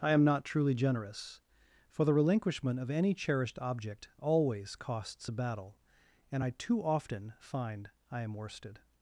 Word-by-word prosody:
I 155 +1 +5
am 150 -1 +9
not 145 -1 +5
truly 145 -3 +2
generous, 120 -5 -1 0.5
for 155 - +2
the 150 - +6
relinquishment 150 - +3
of 130 0 -5
any 170 +7 +3
cherished 130 - -1
object 110 -4 -6
always 135 -10 +2
costs 115 -1 -7
a 120 - -5
battle, 110 -5 -5 0.6
and 135 - -1
I 130 -1 0
too 225 - 0
often 120 -9 -2
find 110 -6 -6 0.2
I 120 -1 -4
am 110 -2 -6
worsted. 105 0 -11
130 Hz, 160 wpm, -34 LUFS, 110-150 Hz, 0.6 s, am